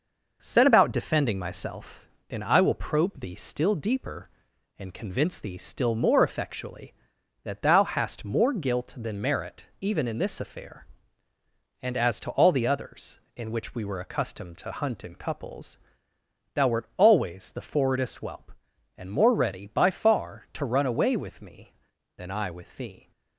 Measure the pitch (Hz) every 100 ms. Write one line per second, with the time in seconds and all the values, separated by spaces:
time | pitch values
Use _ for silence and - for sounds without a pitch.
0 | _ _ _ _ - 233 262 220 147 120
1 | - 156 131 98 87 98 101 95 - -
2 | _ _ _ 113 104 147 185 113 - 151
3 | 185 - 92 90 - - 175 185 196 254
4 | - 76 - _ _ _ _ - 95 -
5 | 101 95 170 - 104 90 - - 123 113
6 | 165 277 160 - - - 101 95 - _
7 | _ _ _ _ 110 101 143 180 190 -
8 | 113 - 101 127 247 247 131 123 - 131
9 | 113 101 123 131 87 - - _ 196 190
10 | 123 110 170 - - - - - - -
11 | _ _ _ _ _ _ _ _ 127 120
12 | 120 117 - - 175 143 117 139 - -
13 | - - _ - 110 113 - 120 104 92
14 | 92 - 127 - 90 87 110 - 143 117
15 | 87 85 - - - - - - _ _
16 | _ _ _ _ _ - 135 117 - -
17 | 214 180 95 92 - - - 151 135 131
18 | 127 - 101 78 - - _ _ _ -
19 | 92 110 226 202 110 92 101 - 180 -
20 | 220 185 85 110 - - 127 127 139 117
21 | 220 233 101 - 98 82 - _ _ _
22 | _ - 90 101 98 85 87 - 117 92
23 | _ _ _